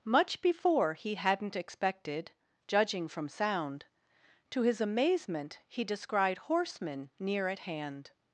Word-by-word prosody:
Much 270 +10 +4
before 340 - +4
he 210 +7 -5
hadn't 195 +1 +1
expected, 180 -3 -3 0.4
judging 205 -4 +3
from 155 -1 -6
sound, 165 -7 -1 0.6
to 255 - 0
his 235 -1 +3
amazement 215 - +1
he 240 - -3
descried 200 -3 +1
horsemen 190 - -2
near 195 0 0
at 190 +1 -3
hand. 150 -5 -7
195 Hz, 120 wpm, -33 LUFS, 160-230 Hz, 0.6 s, Much